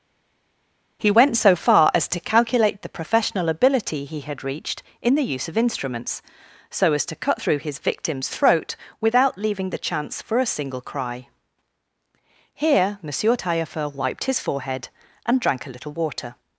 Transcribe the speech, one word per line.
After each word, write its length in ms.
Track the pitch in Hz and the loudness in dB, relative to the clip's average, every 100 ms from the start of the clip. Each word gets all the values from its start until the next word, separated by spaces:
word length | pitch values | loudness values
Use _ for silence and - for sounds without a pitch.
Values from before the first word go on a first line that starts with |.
| _ _ _ _ _ _ _ _ _ _ | _ _ _ _ _ _ _ _ _ _
He 100 | 208 | 4
went 240 | 202 277 | 6 4
so 220 | 240 202 180 | 6 4 4
far 340 | - 202 156 | 6 6 6
as 120 | 170 - | 2 -2
to 120 | 180 | -6
calculate 640 | - 226 233 240 214 - | 2 2 4 2 2 0
the 120 | - | -12
professional 540 | - 160 226 - 190 165 | -10 0 0 2 0 0
ability 560 | 160 262 269 - 147 | 4 4 2 -2 -6
he 160 | 139 156 | -6 -8
had 240 | 135 143 | -6 -6
reached 380 | 135 143 - - _ _ | -6 -6 -8 -10 _ _
in 140 | 233 | 2
the 100 | 285 | 2
use 240 | 233 131 - | 2 -2 -2
of 80 | 175 | 0
instruments, 640 | 240 - 135 120 - - _ - - - _ | 0 0 -4 -4 -6 -10 _ -20 -20 -20 _
so 240 | - 175 | 0 2
as 140 | 147 - | 2 -2
to 80 | |
cut 260 | 165 - - | -4 -2 -2
through 200 | - 147 | 0 0
his 200 | 156 139 | -2 -4
victim's 500 | - - - 135 - | -4 -4 -6 -6 -6
throat 460 | - 277 165 - - - _ | 2 2 2 -2 -14 -16 _
without 380 | 220 247 269 - | 2 2 2 0
leaving 320 | 214 196 185 | -4 -2 -4
the 80 | - | -4
chance 420 | - 165 151 - | -4 -6 -6 -10
for 200 | - 233 | -2 -2
a 120 | 247 | 0
single 280 | - 139 127 | -4 -6 -6
cry. 480 | - 147 123 123 120 _ _ _ _ _ _ _ _ _ _ _ _ | -8 -6 -6 -8 -12 _ _ _ _ _ _ _ _ _ _ _ _
Here 460 | _ 311 240 190 202 | _ 2 4 2 -2
Monsieur 360 | 156 - 214 | -8 -2 0
Taillefer 560 | 240 185 170 160 160 147 | 0 0 -2 -2 -4 -6
wiped 340 | 139 127 - | -2 -4 -2
his 160 | - 262 | -4 -2
forehead 480 | - 139 135 131 - _ _ _ - | -2 -4 -4 -8 -8 _ _ _ -2
and 120 | 254 | 0
drank 280 | 170 127 147 | 2 -2 -6
a 40 | |
little 220 | 127 151 | -10 -10
water. 460 | 151 160 - 123 123 _ | -4 -4 -4 -10 -14 _